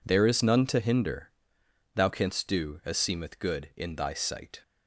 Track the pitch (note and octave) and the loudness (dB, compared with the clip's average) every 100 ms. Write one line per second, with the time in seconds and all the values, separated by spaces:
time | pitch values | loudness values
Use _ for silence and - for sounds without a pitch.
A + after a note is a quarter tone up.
0 | - F#2+ A2 A#2+ A2 A#2+ C3 B2+ G2+ B2 | 4 4 4 4 4 4 4 0 2 0
1 | F#2 C2+ - _ _ _ _ _ _ - | 0 -6 -12 _ _ _ _ _ _ 0
2 | F#2+ - G2 - - F#2+ D#2 D2+ - - | 0 2 -2 -2 -2 -2 -2 -8 -6 -2
3 | - E2+ D#2+ - F#2+ D#2 D2 - E2+ D2+ | -2 -4 -8 -6 -4 -4 -8 -10 -8 -4
4 | C#2+ C#2+ - B1 - - _ _ | -6 -4 -6 -6 -14 -20 _ _